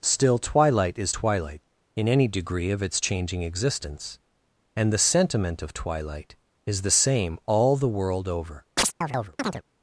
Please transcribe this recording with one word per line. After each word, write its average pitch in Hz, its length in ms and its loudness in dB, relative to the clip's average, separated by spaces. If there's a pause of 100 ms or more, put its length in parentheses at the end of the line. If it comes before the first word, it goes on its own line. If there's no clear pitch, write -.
Still 123 360 4
twilight 117 580 2
is 95 160 -2
twilight 85 500 -2 (360)
in 110 100 0
any 127 220 4
degree 90 420 -2
of 101 120 0
its - 180 -4
changing 90 460 -2
existence; 85 720 -6 (580)
and 110 160 2
the 107 60 0
sentiment 104 640 2
of 78 100 -10
twilight 76 640 -8 (300)
is 101 160 -2
the 98 80 0
same 92 560 2
all 120 300 4
the 135 120 0
world 95 400 -2
over. 82 380 -6 (1160)